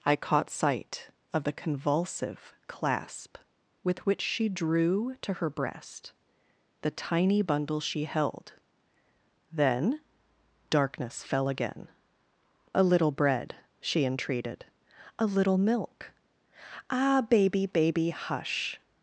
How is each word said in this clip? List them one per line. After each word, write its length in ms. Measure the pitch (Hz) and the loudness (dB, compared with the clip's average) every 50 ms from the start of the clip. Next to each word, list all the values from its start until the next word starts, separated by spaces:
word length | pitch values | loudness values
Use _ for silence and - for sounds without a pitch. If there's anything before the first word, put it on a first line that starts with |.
| _ | _
I 120 | 151 147 | 2 2
caught 340 | - - - 156 151 - - | 2 2 2 2 2 2 0
sight 600 | - - - 143 131 104 - _ - - - - _ _ _ _ | -4 -2 0 0 0 -2 -6 _ -14 -16 -16 -20 _ _ _ _
of 140 | - 156 143 | -4 -2 -2
the 80 | 147 | -2
convulsive 1000 | 143 - - 170 147 135 143 147 143 160 175 - - - 131 98 98 - - - - _ _ - | -6 -4 -4 -4 -4 -2 0 0 0 0 0 -4 -6 -6 -6 -6 -6 -12 -16 -20 -20 _ _ -20
clasp 680 | - - - 143 127 98 82 - - - - - _ - _ _ _ _ _ _ _ _ _ | -10 -4 0 0 0 0 -2 -8 -16 -18 -20 -20 _ -20 _ _ _ _ _ _ _ _ _
with 220 | 185 180 - - | -4 -4 0 0
which 160 | 196 196 - | -2 -2 0
she 260 | - - - - 220 | -2 -4 -2 -2 -2
drew 680 | 214 190 - 170 160 165 165 165 170 185 202 226 254 262 - | -2 -2 -2 0 2 2 4 4 4 2 0 -2 -4 -6 -8
to 140 | - - 180 | -6 -6 -4
her 140 | - 170 156 | -2 -2 -4
breast 640 | 147 - 139 - - - - - - - - - _ _ _ _ _ _ _ _ _ _ _ _ _ _ | -2 -2 -4 -4 -4 -10 -18 -18 -18 -18 -18 -20 _ _ _ _ _ _ _ _ _ _ _ _ _ _
the 100 | - 156 | -4 -4
tiny 500 | 151 - - - 175 165 180 190 202 208 | -4 -4 -4 -2 2 2 4 4 4 2
bundle 400 | 196 165 147 147 147 143 151 151 | 2 2 0 0 0 -2 -4 -4
she 240 | 151 - - 151 147 | -4 -4 -4 -4 -4
held, 480 | 147 - 156 151 - - - - - - - _ _ _ _ _ _ _ _ _ _ _ _ _ _ _ _ _ _ | -2 0 0 0 0 -2 -6 -18 -20 -20 -20 _ _ _ _ _ _ _ _ _ _ _ _ _ _ _ _ _ _
then 480 | 160 156 147 135 120 123 143 214 294 311 _ _ _ _ _ _ _ _ _ _ _ _ _ _ | 0 2 2 4 4 2 2 0 0 -2 _ _ _ _ _ _ _ _ _ _ _ _ _ _
darkness 560 | - 147 139 131 - - 131 117 - - - | 2 2 2 0 -2 -6 -8 -8 -8 -14 -6
fell 240 | - 147 135 135 135 | -2 -2 0 0 0
again. 400 | 135 139 127 - - - - - _ _ _ _ _ _ _ _ _ _ _ _ _ _ _ _ - | -2 -2 -4 -4 -4 -10 -16 -18 _ _ _ _ _ _ _ _ _ _ _ _ _ _ _ _ 0
"A 80 | - | 2
little 300 | 190 180 180 170 165 151 | 4 4 4 4 4 2
bread," 440 | 139 - 147 143 131 120 - - - - _ _ _ _ | 2 2 2 2 2 0 -4 -8 -14 -18 _ _ _ _
she 240 | - - - 170 139 | -8 -2 0 2 2
entreated; 600 | 127 127 131 - - 135 123 113 120 110 _ - _ _ _ _ _ - - - - _ - | 2 0 -2 -4 -4 -4 -4 -4 -6 -10 _ -16 _ _ _ _ _ -20 -20 -20 -20 _ -2
"a 60 | 226 | -2
little 320 | 208 196 196 190 190 190 | 0 2 2 4 4 4
milk 560 | 185 196 214 240 226 175 - _ _ - - _ _ _ _ _ _ _ _ _ - - - - - - _ | 4 4 2 2 0 -2 -6 _ _ -20 -20 _ _ _ _ _ _ _ _ _ -20 -20 -18 -18 -18 -6 _
ah, 320 | 262 254 269 277 269 262 233 - | -2 0 2 4 4 2 4 6
baby, 380 | 240 214 196 190 190 196 190 | 6 6 6 4 4 2 0
baby, 440 | 190 - 165 156 165 156 165 165 170 | 2 2 4 4 4 4 2 0 0
hush!" 680 | 160 - - - 156 123 165 - - - - - - - _ _ _ _ | -2 -4 -6 -4 -4 -4 -4 -6 -6 -4 -4 -6 -8 -12 _ _ _ _